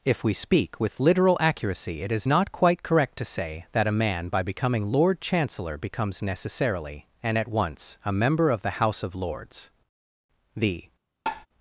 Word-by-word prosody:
If - - +1
we - - +2
speak - - +2
with - - -2
literal 180 +5 +6
accuracy 100 - 0
it 100 - -5
is 110 +1 -1
not 175 +8 +3
quite 175 -1 +3
correct 160 -6 +2
to - - -4
say 80 +1 -2
that 110 -2 +2
a 105 0 +1
man 95 -6 -1
by 95 0 0
becoming 105 +2 -2
Lord 170 +6 +4
Chancellor 135 - -1
becomes 100 +4 -4
necessarily, 75 -5 -2
and 110 -1 0
at 110 - 0
once, 110 -10 -2
a 100 - -2
member 145 +11 +3
of 115 -6 0
the - - -4
House 110 -2 +2
of 90 - -6
Lords. 95 -1 -6 0.9
The 105 -6 -2
110 Hz, 170 wpm, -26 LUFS, 95-145 Hz, 0.9 s, literal